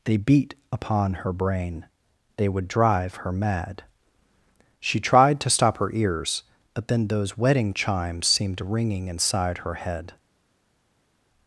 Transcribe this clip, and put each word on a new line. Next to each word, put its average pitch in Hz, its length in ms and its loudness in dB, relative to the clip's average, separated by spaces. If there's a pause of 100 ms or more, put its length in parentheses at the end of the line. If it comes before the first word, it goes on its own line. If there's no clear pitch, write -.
They 110 120 2
beat 135 380 4 (160)
upon 101 440 0
her 92 180 -4
brain. 90 520 -4 (520)
They 101 120 2
would 95 180 -2
drive 95 480 0
her - 160 -6
mad. 95 520 -4 (960)
She - 200 -2
tried 135 420 6
to - 80 -2
stop 117 280 4
her 98 160 -2
ears, 92 500 -2 (300)
but 107 140 -8
then 117 200 0
those 101 300 -2
wedding 120 360 2
chimes 87 520 -2
seemed 98 360 0
ringing 101 460 -2
inside 90 520 -2
her 85 160 -6
head. 85 380 -8 (1300)